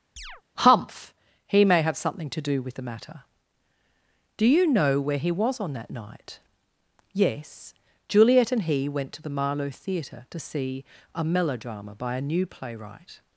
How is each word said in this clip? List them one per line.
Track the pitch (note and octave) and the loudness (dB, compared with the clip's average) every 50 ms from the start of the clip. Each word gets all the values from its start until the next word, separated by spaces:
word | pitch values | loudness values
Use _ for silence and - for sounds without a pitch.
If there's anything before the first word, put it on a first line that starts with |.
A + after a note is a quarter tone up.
| _ _ _ - - - - - _ _ _ | _ _ _ -20 -18 -18 -20 -20 _ _ _
Humph! | - - B3 B3+ F#3 D3 - - - - - _ _ _ _ _ _ _ | 4 6 6 6 6 4 -8 -14 -20 -20 -20 _ _ _ _ _ _ _
He | _ - G3+ G#3 | _ 4 4 6
may | G3 F3+ E3+ | 6 6 4
have | D3+ D#3+ D3+ | 4 0 -2
something | - - F3+ - - D#3+ C#3 | -2 -4 -4 -4 -4 -8 -6
to | - D#3+ | -6 -6
do | C#3+ D3 C#3+ C3+ | -4 -2 -2 -2
with | B2 B2+ - | -4 -6 -10
the | - B2+ | -8 -10
matter. | B2 A2+ A2 - - - C#3+ - _ _ _ _ _ _ _ _ _ _ _ _ _ _ _ _ _ _ _ _ _ _ | -10 -10 -12 -14 -16 -18 -20 -20 _ _ _ _ _ _ _ _ _ _ _ _ _ _ _ _ _ _ _ _ _ _
Do | - G#3+ | 2 4
you | A#3+ C#4 F4 F#4 | 4 4 4 4
know | D#4+ C4+ G3 D3+ C#3 C3+ C#3+ | 4 4 4 4 4 2 2
where | C#3 C#3+ C#3+ | 0 -2 -2
he | C#3 C#3 F3 | -2 -2 -2
was | E3+ F3 G#3+ B3 B3 - | 0 0 -2 -2 -2 -4
on | G#3 D#3 C#3 | -6 -6 -6
that | A#2 A2 - | -8 -8 -8
night?" | C#3+ A#2+ G#2 G#2+ - - _ - - - _ _ _ _ _ _ _ _ _ _ _ _ _ _ _ | -10 -10 -10 -10 -14 -16 _ -20 -20 -20 _ _ _ _ _ _ _ _ _ _ _ _ _ _ _
"Yes. | F#3+ G3+ C#3 A2+ C3 D3+ - - - - - _ _ _ _ _ _ _ | 2 2 2 0 -4 -12 -16 -20 -20 -20 -20 _ _ _ _ _ _ _
Juliet | - - G#3 A3 A#3 B3+ B3+ A#3+ - | 2 6 6 8 8 8 6 4 4
and | B3+ A#3 F3 | 0 -2 0
he | D#3+ D3+ C3+ C3+ | 0 0 0 0
went | C#3+ C#3+ D3 C3+ C3 - | -2 -2 -4 -4 -6 -10
to | - D3 | -12 -10
the | D3+ | -6
Marlow | C#3+ C#3+ C#3 C#3 C#3+ D3 C#3+ C#3+ | -4 -2 -2 -2 -2 -2 -4 -6
Theatre | C3+ - - - F#3+ F3 C#3+ - - - C3 _ | -6 -8 -6 -4 -4 -4 -6 -8 -14 -18 -16 _
to | - E3 | -12 -12
see | - - - D3 C3 C3 C3 C3+ - _ - - _ _ _ | -12 -6 -6 -4 -4 -4 -6 -8 -12 _ -20 -20 _ _ _
a | E3+ D#3 | -4 -2
melodrama | D#3+ F3 F3+ F3+ D#3 C3 A2+ - B2 A2 G2+ G2+ G#2 G2+ | 0 2 2 2 0 -2 -4 -6 -8 -10 -8 -10 -12 -10
by | G#2 B2+ A#2+ B2 | -6 -4 -4 -4
a | C3 | -4
new | C#3 C#3+ D#3 F3+ F#3+ | -4 -2 -2 -2 -2
playwright." | F#3 - - C#3 A#2+ A#2 G#2+ G#2+ G#2 G#2 - F3 - - - _ _ _ | -4 -6 -12 -10 -10 -10 -10 -12 -14 -16 -18 -20 -20 -20 -20 _ _ _